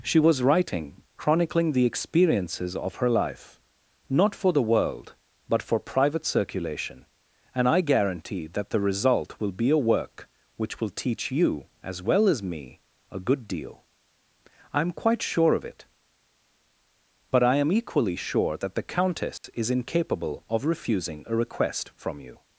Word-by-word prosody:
She - - +2
was 160 -4 +6
writing 125 - +1
chronicling 165 0 +2
the 125 -1 +4
experiences 100 - +1
of 95 - -4
her 125 - +1
life, 115 - -2 0.5
not 195 +10 +4
for 185 -3 +1
the 145 - +4
world, 115 -1 0 0.3
but - - +2
for - - 0
private 145 +4 0
circulation, 65 - -2 0.5
and 125 -1 +2
I 180 +7 +5
guarantee 95 - 0
that 100 +5 -5
the 110 - +1
result 100 +6 +1
will 105 -2 -2
be 115 +8 0
a 155 - +5
work 115 -5 0 0.3
which - - -5
will - - -2
teach - - -3
you - - +1 0.2
as 95 -1 -7
well 195 - +4
as 135 - +1
me 80 -9 -8 0.3
a 95 - -7
good 120 +2 -1
deal." 85 -6 -8 0.9
"I 145 - +1
am 170 +3 0
quite 230 +5 +1
sure 165 -1 +3
of - - -2
it. - - -13 1.5
But 125 -1 +5
I 125 +3 +5
am 145 +2 +2
equally 170 - +1
sure 75 - -1
that 95 +3 -6
the - - -4
Countess 180 -1 -2
is 115 0 -2
incapable 125 - -2
of 115 +3 -1
refusing 95 - -2
a 115 - -1
request 115 +1 -1
from 75 - -7
you." 65 - -17
125 Hz, 160 wpm, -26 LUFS, 95-160 Hz, 1.5 s, was